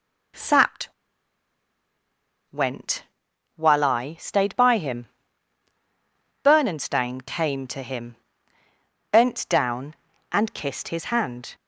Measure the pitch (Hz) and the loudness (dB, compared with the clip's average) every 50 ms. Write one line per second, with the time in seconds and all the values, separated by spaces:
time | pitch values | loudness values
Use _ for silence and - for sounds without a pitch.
0 | _ _ _ _ _ _ _ - - - 294 285 254 - _ - - - _ _ | _ _ _ _ _ _ _ -16 -2 2 4 4 4 2 _ -14 -16 -16 _ _
1 | _ _ _ _ _ _ _ _ _ _ _ _ _ _ _ _ _ _ _ _ | _ _ _ _ _ _ _ _ _ _ _ _ _ _ _ _ _ _ _ _
2 | _ _ _ _ _ _ _ _ _ _ - 143 143 127 131 - - - - - | _ _ _ _ _ _ _ _ _ _ -4 -2 -2 -2 -2 -6 -8 -8 -8 -8
3 | - _ _ _ _ _ _ _ _ _ _ - 160 156 147 147 147 139 127 120 | -8 _ _ _ _ _ _ _ _ _ _ 2 4 4 4 4 4 0 0 -2
4 | 123 147 165 - - - - 202 196 202 - - 247 247 240 208 156 139 120 120 | -4 -8 -12 -12 -16 -2 0 0 0 0 2 2 4 4 4 2 -2 -4 -4 -6
5 | 120 _ _ _ _ _ _ _ _ _ _ _ _ _ _ _ _ _ _ _ | -8 _ _ _ _ _ _ _ _ _ _ _ _ _ _ _ _ _ _ _
6 | _ _ _ _ _ _ _ _ _ 277 302 311 285 214 165 147 - - 147 135 | _ _ _ _ _ _ _ _ _ 6 6 6 4 0 -2 -4 -6 -2 -2 -2
7 | 123 123 127 131 - - - - 165 151 139 135 135 127 - 139 127 117 135 120 | -2 -2 -6 -10 -10 -10 -4 -2 -2 -2 -2 -4 -6 -8 -10 -12 -8 -8 -8 -8
8 | 117 120 113 _ _ _ _ _ _ _ _ _ _ _ _ _ _ _ _ _ | -8 -12 -16 _ _ _ _ _ _ _ _ _ _ _ _ _ _ _ _ _
9 | _ _ - 226 247 254 - - - _ - 156 131 123 120 123 135 147 156 _ | _ _ 4 6 6 4 0 -6 -4 _ 2 2 2 0 -2 -4 -6 -10 -14 _
10 | _ _ _ _ _ _ - 196 226 - _ - - 139 - - - - 165 165 | _ _ _ _ _ _ 0 0 0 0 _ -6 -6 -6 -6 -6 -8 -6 -6 -6
11 | - - 233 240 196 131 123 123 123 - - _ _ | -4 -2 -2 -2 -2 -2 -6 -10 -12 -16 -18 _ _